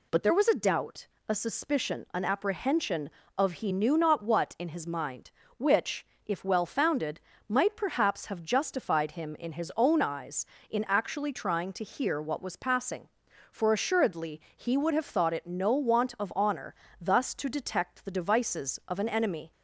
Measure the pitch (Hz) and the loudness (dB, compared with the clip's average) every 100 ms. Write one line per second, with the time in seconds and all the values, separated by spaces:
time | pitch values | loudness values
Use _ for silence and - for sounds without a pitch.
0 | _ 170 208 339 415 285 190 160 135 - | _ 2 4 4 4 4 2 0 -2 -12
1 | - _ - 214 233 - - 285 - 135 | -20 _ -6 -4 -4 -6 -2 -2 0 -6
2 | - 180 190 196 202 185 254 320 - 165 | -4 -4 -2 -2 -2 -2 0 0 0 -4
3 | 147 - _ - 196 170 214 185 226 320 | -4 -12 _ 0 0 0 -2 2 2 4
4 | 330 302 208 208 151 - 175 165 160 170 | 4 2 2 2 2 -6 -8 -6 -4 -4
5 | 147 127 - _ _ _ 285 202 - - | -4 -6 -16 _ _ _ 4 4 2 -10
6 | _ _ - 196 190 180 175 - 320 285 | _ _ -6 -4 0 0 0 0 2 2
7 | 151 165 _ _ _ 220 392 - 381 - | -2 -6 _ _ _ 2 2 0 -4 2
8 | 202 - - 180 165 254 320 - - 156 | 0 0 -8 -8 0 0 0 -8 0 0
9 | 151 - 156 151 165 147 160 - 262 320 | 0 -4 -8 -6 -8 -6 -6 2 4 4
10 | 156 143 127 - - - - 208 220 202 | 2 -4 -8 -10 -10 -16 -6 -4 2 0
11 | - 302 294 269 202 170 185 - 214 - | 0 -6 -6 -4 -2 -2 -2 -8 -12 -4
12 | 233 147 151 147 180 - 262 254 - 120 | -2 -2 -2 -4 -4 -6 -2 -2 -2 -10
13 | - _ _ - - - 220 214 - 370 | -12 _ _ -20 -20 0 2 2 2 4
14 | 262 165 165 156 - _ - 269 311 302 | 4 2 -8 -8 -16 _ 0 2 2 0
15 | - 196 165 165 175 180 190 269 254 233 | 0 0 0 0 -4 -2 0 2 4 2
16 | 254 - 196 - 208 165 139 - - - | 2 -4 -6 0 0 0 -8 -16 -20 -8
17 | 180 202 262 - 269 - - 196 175 - | 2 2 2 -6 -4 -4 -2 -2 -2 -8
18 | - 180 170 226 240 170 139 - - 180 | -6 -4 2 2 2 -4 -6 -8 -6 -2
19 | 214 220 220 160 156 _ | 0 0 0 -2 -8 _